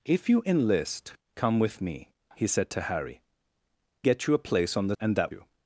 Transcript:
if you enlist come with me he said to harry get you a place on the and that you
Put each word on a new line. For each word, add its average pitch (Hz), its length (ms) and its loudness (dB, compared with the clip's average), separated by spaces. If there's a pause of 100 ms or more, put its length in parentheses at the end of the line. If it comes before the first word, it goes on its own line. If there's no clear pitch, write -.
if 175 220 0
you 240 200 4
enlist 110 640 0 (220)
come 113 240 2
with 110 200 0
me 82 320 -8 (240)
he 110 120 0
said - 240 -2
to - 100 -6
harry 76 400 -6 (800)
get 123 260 0
you 147 80 4
a 147 140 -2
place 90 280 0
on 98 120 -2
the 101 140 -2
and 107 160 0
that 85 160 -2
you - 140 -16 (220)